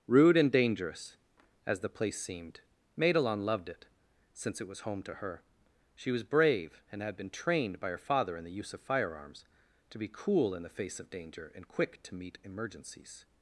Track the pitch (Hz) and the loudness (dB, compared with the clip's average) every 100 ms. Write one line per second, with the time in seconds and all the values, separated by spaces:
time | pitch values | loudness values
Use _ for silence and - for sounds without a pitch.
0 | - 127 160 165 147 131 120 101 85 - | 8 8 10 8 6 6 4 2 -4 -8
1 | - - _ _ _ _ - 98 104 - | -16 -20 _ _ _ _ -4 -4 -4 -4
2 | 104 - - 90 82 - _ _ _ - | -4 -4 -10 -10 -12 -16 _ _ _ 0
3 | 165 170 123 107 101 110 87 82 - _ | 2 4 2 0 0 -2 -4 -14 -18 _
4 | _ _ _ - 117 107 95 95 113 98 | _ _ _ -8 -6 -6 -10 -8 -6 -6
5 | 95 - 101 85 _ _ _ _ _ - | -8 -8 -8 -10 _ _ _ _ _ -8
6 | - 120 107 147 160 113 78 - _ 101 | -4 -4 2 4 6 4 -4 -16 _ -8
7 | 107 98 98 - - 170 110 87 98 87 | -8 -6 -10 -4 0 2 0 -4 -6 -6
8 | - 139 98 82 85 95 - 92 - 131 | 0 0 0 -4 -8 -8 -10 -12 -2 -2
9 | 95 78 71 69 _ _ _ _ _ 110 | -2 -6 -14 -18 _ _ _ _ _ -8
10 | 107 - - 196 110 87 85 - 92 - | -8 -4 2 4 4 0 -8 -6 -6 -8
11 | 87 92 82 82 80 - 90 - 175 - | -10 -10 -10 -12 -14 -16 -8 -2 -2 -2
12 | - 90 90 - 98 95 113 80 71 - | -12 -10 -10 -14 -12 -8 -8 -10 -16 -18
13 | - - _ _ | -18 -20 _ _